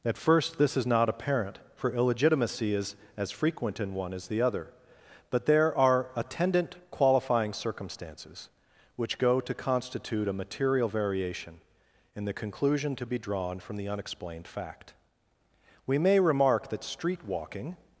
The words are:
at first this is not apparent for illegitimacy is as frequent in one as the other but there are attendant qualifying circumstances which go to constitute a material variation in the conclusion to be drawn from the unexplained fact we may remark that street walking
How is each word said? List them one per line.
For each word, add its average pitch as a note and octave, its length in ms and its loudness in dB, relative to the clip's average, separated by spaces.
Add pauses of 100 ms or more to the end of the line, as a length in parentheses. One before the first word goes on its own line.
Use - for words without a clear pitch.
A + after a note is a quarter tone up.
at A#2 140 -2
first D#3+ 400 2
this D3 180 2
is A#2+ 120 0
not A#2 220 4
apparent A2+ 500 -2 (160)
for A#2+ 180 -2
illegitimacy B2 800 2
is G2+ 220 -4 (200)
as G2+ 160 -4
frequent D3+ 480 -2
in G2 140 -4
one F#2 200 -4
as F#2 140 -10
the A2 140 -2
other G2+ 320 -2 (560)
but B2 160 -2
there D#3 320 4
are B2+ 380 4
attendant F3 600 -2 (120)
qualifying A#2+ 640 2
circumstances - 960 -10 (460)
which A2+ 240 -4
go B2+ 200 4
to B2+ 140 -4
constitute A#2 760 -2
a G2 60 -2
material B2 560 0
variation F#2+ 720 -4 (540)
in G#2 100 -6
the G2+ 80 -4
conclusion C#3 600 -2
to B2 100 -8
be A#2+ 140 -4
drawn F#2+ 400 -4
from G#2 160 -10
the G2+ 120 -6
unexplained F2+ 600 -8
fact - 480 -12 (920)
we C3+ 140 2
may F#3+ 200 6
remark C#3 500 4
that G#2+ 140 -6
street - 400 -6
walking G2+ 540 -6 (240)